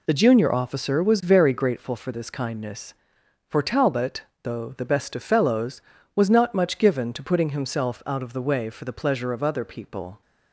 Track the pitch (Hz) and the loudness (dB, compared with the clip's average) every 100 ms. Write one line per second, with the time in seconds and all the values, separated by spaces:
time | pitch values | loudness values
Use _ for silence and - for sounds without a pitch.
0 | - 143 226 254 156 127 127 135 - 139 | 0 4 6 8 6 0 -2 -6 -2 0
1 | 190 214 180 190 147 117 131 120 - 120 | 2 0 4 6 6 2 -2 -2 -6 -6
2 | - 117 113 - 117 113 107 - - _ | -6 -8 -10 -6 -6 -6 -8 -10 -14 _
3 | _ _ _ _ _ 151 143 262 240 120 | _ _ _ _ _ -2 0 2 2 2
4 | 127 - _ _ 127 120 117 127 123 139 | -4 -6 _ _ -8 -6 -8 -8 -2 -2
5 | - 123 - 226 156 110 117 - _ _ | -2 -12 0 2 2 0 -4 -10 _ _
6 | _ - 196 233 240 196 175 - 214 135 | _ 0 4 4 4 0 -2 2 2 2
7 | 117 - 139 180 160 143 131 151 127 - | -6 -8 -2 0 0 -2 -4 -2 -2 -4
8 | - 135 127 127 127 135 110 - 123 - | -6 -6 -6 -6 -2 -2 -4 -8 -10 -4
9 | 147 131 123 117 147 143 113 - - 101 | -2 -2 -4 -2 -2 -2 -8 -10 -10 -8
10 | 90 104 _ _ _ | -10 -14 _ _ _